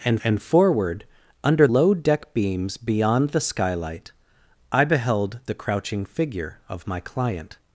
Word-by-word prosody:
And 115 -3 +1
and 110 -2 0
forward, 160 - +3 0.4
under 150 +1 +6
low 140 - +5
deck 150 -5 -1
beams 95 -3 -2
beyond 115 +4 +1
the 160 - +1
skylight, 85 - -4 0.6
I 140 +4 +5
beheld 120 - 0
the 110 - -4
crouching 100 -1 -4
figure 110 - -5
of 90 -2 -11
my 90 -2 -5
client. 115 - -6
110 Hz, 140 wpm, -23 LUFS, 95-140 Hz, 0.6 s, under